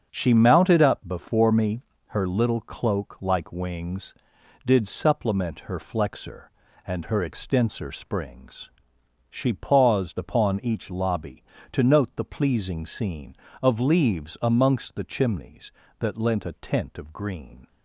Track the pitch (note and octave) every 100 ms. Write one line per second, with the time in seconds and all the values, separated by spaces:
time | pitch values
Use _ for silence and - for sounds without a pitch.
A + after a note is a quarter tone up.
0 | _ - B2+ A#2 A#2+ D3+ F#3 E3+ C#3+ B2
1 | F2 F2 - A2 A2+ A2 A2 A2+ _ _
2 | _ G#2+ F#2 F#2+ A#2+ A#2 - - A#2 G2+
3 | G2+ - F#2 F#2 E2 F2 F2+ E2+ E2+ F#2
4 | - _ _ _ _ _ - B2+ G#2 -
5 | D#3 D3 A#2 G2 F2 D#2+ - F2+ - A#2
6 | G#2 - - - - _ _ _ - F2+
7 | D#2+ G#2+ E2+ - - C3 A2+ - - -
8 | - G2 C#2+ B1 C2 - - _ _ _
9 | _ _ _ - B2 G2 - C#3 B2+ G#2
10 | F2 - - A#2+ G#2 G2 A#2+ A2 - F#2
11 | F#2 F2 D2+ C2 _ - - - B2 D3
12 | B2+ - - - C#3+ A#2+ F#2+ E2 D#2+ -
13 | G#2 D#2+ B1 - - - C3 A2 C3 F3
14 | C3 F2 D2+ - A#2 A#2 C3+ B2+ - -
15 | G2 - B2+ F2+ C2 D2+ - _ _ _
16 | A2 G#2+ A2+ A2 F2+ - - C3 C#2+ -
17 | D#2 - G#2 F2 B1+ B1 B1+ _